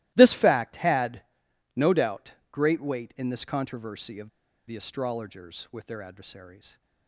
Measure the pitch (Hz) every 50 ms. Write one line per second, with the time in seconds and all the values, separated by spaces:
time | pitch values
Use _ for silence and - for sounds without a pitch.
0 | _ _ _ - 254 233 - - - 185 143 123 117 _ - - - 175 151 131
1 | 123 117 120 113 _ _ _ _ _ _ _ _ _ _ _ 120 139 175 185 160
2 | 127 110 98 - _ - - _ _ _ - 139 147 156 165 - 131 143 135 120
3 | 120 - - - 127 123 123 117 - - - 139 135 - - 117 110 110 104 -
4 | - - 110 101 104 110 _ _ _ _ _ _ _ - 113 104 - - - 143
5 | 131 123 117 117 110 101 - 98 90 85 - - - _ - 110 - - 117 107
6 | 98 92 90 101 95 - - 98 92 90 92 101 - - - _ _ _ _ _
7 | _